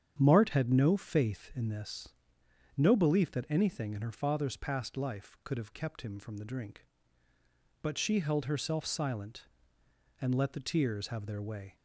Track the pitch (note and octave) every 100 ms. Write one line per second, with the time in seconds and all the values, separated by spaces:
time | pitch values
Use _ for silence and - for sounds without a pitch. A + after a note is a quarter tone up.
0 | _ - C#3 F3 A3 C#3 A#2+ C3 C#3+ G3
1 | - D#3+ A#2 G2 - C3 A2+ G#2+ G#2 -
2 | - _ _ _ _ _ _ - D#3 A#3
3 | D#3+ F#3 F3+ B2+ - D#3 G3+ - G#2+ G#2
4 | A2+ - C#3+ D3 C#3+ - - C3+ A2+ C3
5 | C3+ G2+ - _ - B2 G#2+ - D#3+ -
6 | A#2 G2+ - G#2 G#2+ B2+ A2+ - _ _
7 | _ _ _ _ _ _ _ _ D3+ C#3+
8 | - G#3+ D3+ D3+ C#3 D3 - D#3+ - -
9 | C#3+ A2+ G#2 - - _ _ _ _ _
10 | _ _ B2+ B2+ C3+ - - E3+ C3 G#2
11 | G#2 A#2 G#2 G#2 G#2 G#2 F#2+ _